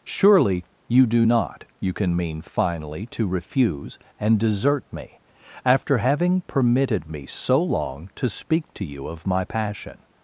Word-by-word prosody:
Surely 145 - +4 0.2
you 130 +2 +6
do 115 0 +3
not, 115 0 +1
you 95 - -2
can 90 -3 -1
mean 80 -3 -3
finally 80 +3 -3
to 115 -3 -3
refuse 95 - -1 0.2
and 110 +1 +3
desert 115 +6 +1
me, - - -11 0.4
after 130 +1 +3
having 170 - +2
permitted 125 - +1
me 75 -3 -8
so 130 +4 +1
long 75 - -3
to 125 - -1
speak 160 - -3
to 100 - -6
you 70 -3 -9
of 85 +2 -9
my 95 0 +1
passion?' 105 0 -5
110 Hz, 150 wpm, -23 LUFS, 90-130 Hz, 0.4 s, you